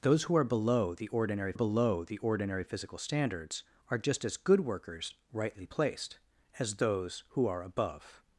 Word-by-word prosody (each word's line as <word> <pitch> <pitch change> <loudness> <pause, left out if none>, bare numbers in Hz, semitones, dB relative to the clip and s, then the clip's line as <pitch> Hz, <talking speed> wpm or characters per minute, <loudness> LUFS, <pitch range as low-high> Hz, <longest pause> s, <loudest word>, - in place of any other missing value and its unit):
Those 150 +3 +6
who 170 +2 +2
are 155 - +8
below 115 -6 +2
the 110 - -7
ordinary 105 -5 0
below 110 -4 +2
the 105 +4 -7
ordinary 100 -5 0
physical 95 0 -8
standards 125 - -2 0.3
are - - +2
just - - 0
as - - -2
good 195 +1 +7
workers, 80 - -5 0.2
rightly 110 -4 -4
placed, - - -2 0.4
as 105 -2 -1
those 95 -4 0
who - - +2
are 90 -1 -3
above. 95 0 -4
105 Hz, 165 wpm, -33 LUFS, 95-120 Hz, 0.4 s, are